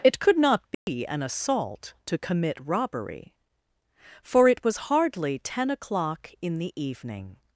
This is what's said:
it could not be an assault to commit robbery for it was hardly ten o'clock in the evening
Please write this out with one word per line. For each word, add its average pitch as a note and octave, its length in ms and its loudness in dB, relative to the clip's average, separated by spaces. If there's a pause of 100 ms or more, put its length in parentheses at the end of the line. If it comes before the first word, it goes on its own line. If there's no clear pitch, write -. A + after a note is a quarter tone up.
it - 160 6
could F#4 180 6
not C#4+ 340 4
be A#2+ 340 -6
an D3 160 -4
assault C3+ 720 -4 (140)
to E3 100 -2
commit E3+ 420 -2
robbery C3 760 -6 (880)
for B3+ 240 6
it B3 160 2
was - 260 -2
hardly F#3 480 0
ten B3+ 320 -4
o'clock F3 600 -4 (100)
in E3+ 160 -4
the E3+ 180 -6
evening A#2 640 -8 (180)